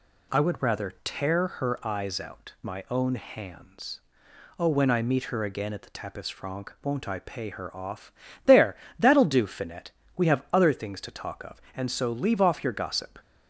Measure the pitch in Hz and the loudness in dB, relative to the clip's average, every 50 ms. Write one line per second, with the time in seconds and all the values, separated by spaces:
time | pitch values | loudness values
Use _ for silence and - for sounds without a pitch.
0 | _ _ _ _ _ _ - 139 151 175 165 - - 123 110 - 104 92 - _ | _ _ _ _ _ _ 2 2 2 2 0 0 0 0 0 0 -2 -8 -8 _
1 | _ - - - 139 147 165 175 180 180 - - 135 123 123 - - 113 104 101 | _ -10 -6 -2 0 0 2 2 0 -2 -4 -4 -2 -2 -2 -2 -4 -4 -4 -2
2 | 101 98 92 - 85 78 - - _ - - _ - 104 92 95 - _ 123 127 | -4 -4 -6 -6 -8 -10 -14 -18 _ -20 -20 _ -10 -8 -8 -8 -6 _ -2 -2
3 | 131 131 131 113 - - - 120 104 92 82 67 69 - - - - - - - | 0 0 -2 -4 -6 -10 -12 -10 -10 -12 -12 -16 -20 -20 -18 -16 -14 -14 -14 -14
4 | _ _ _ _ _ - - - - - - - 175 165 147 139 139 131 123 117 | _ _ _ _ _ -20 -20 -20 -20 -20 -6 -2 0 2 4 4 4 4 4 2
5 | 113 120 131 131 - - 127 113 107 101 98 101 101 107 104 101 - - _ - | 2 0 0 0 0 -2 -4 -4 -4 -4 -4 -4 -4 -4 -6 -8 -10 -14 _ -12
6 | - 101 _ 104 98 - - - - 95 92 101 101 - - _ - 143 143 139 | -12 -10 _ -10 -10 -10 -12 -10 -10 -8 -8 -8 -10 -12 -18 _ -6 -4 -4 -4
7 | - - 95 90 _ - - 123 113 104 - - 92 85 - 92 92 95 107 - | -4 -6 -6 -6 _ -10 -10 -8 -8 -8 -8 -8 -10 -10 -10 -8 -8 -8 -8 -10
8 | - - _ _ - - - - _ - 269 214 127 101 - - - - - - | -12 -20 _ _ -20 -20 -20 -2 _ 8 10 10 8 4 0 -12 -20 -20 -6 4
9 | 175 254 294 285 247 156 123 131 107 95 - - 95 82 85 90 - - _ _ | 4 6 8 8 6 6 4 2 2 2 -4 -8 -8 -8 -8 -14 -16 -18 _ _
10 | _ _ _ - 180 160 147 131 - _ - 190 185 160 127 - 117 101 98 - | _ _ _ 0 2 2 2 0 0 _ 2 4 4 4 2 0 -6 -8 -8 -10
11 | - - - - - 90 78 - - - - - - - - - 131 123 - - | -12 -14 -14 -10 -10 -10 -10 -10 -14 -16 -16 -18 -20 -14 -6 -6 -4 -4 -2 -2
12 | 131 120 117 117 147 220 233 185 196 180 160 - - 135 104 - 90 78 - - | -2 -2 -2 0 0 0 2 4 4 2 2 0 -4 -4 -2 -2 -6 -4 -4 -6
13 | - - _ - _ _ _ _ _ | -8 -8 _ -20 _ _ _ _ _